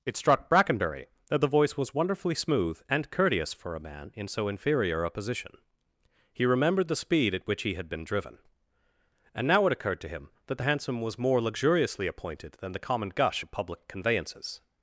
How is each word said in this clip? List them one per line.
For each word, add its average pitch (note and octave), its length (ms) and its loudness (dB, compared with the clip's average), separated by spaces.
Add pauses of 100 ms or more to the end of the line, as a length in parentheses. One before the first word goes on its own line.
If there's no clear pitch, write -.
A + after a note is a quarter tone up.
It - 140 -4
struck - 320 4
Brackenbury C3+ 580 2 (220)
that D3 120 2
the D3+ 60 4
voice D3 300 4
was C3+ 160 -4
wonderfully F3 400 0
smooth G2+ 560 0
and C#3+ 220 0
courteous B2 420 0
for E2+ 220 -8
a D#2+ 40 -6
man D2+ 360 -12
in G#2 120 -8
so G#2+ 200 -2
inferior G2+ 560 0
a E2+ 80 -2
position; - 480 -8 (760)
he A#2+ 100 -2
remembered D3+ 440 2
the D#3+ 80 -2
speed B2+ 400 2
at F#2 100 -6
which G2+ 160 -2
he G2 140 -2
had E2+ 120 -8
been D#2+ 160 -6
driven; F2 360 -4 (960)
and A#2+ 120 -2
now F#3+ 200 4
it D3+ 60 4
occurred G2 280 -2
to E2+ 80 -8
him D2 220 -10 (160)
that C3 100 -4
the B2+ 60 -6
hansom C3 400 -2
was A2+ 180 -4
more B2+ 220 2
luxuriously A#2 680 0
appointed D#2+ 540 -8
than F#2+ 120 -6
the F#2 140 -8
common A2 220 -2
gush G#2+ 340 0
of - 120 -12
public F2+ 360 -6
conveyances. - 760 -4 (200)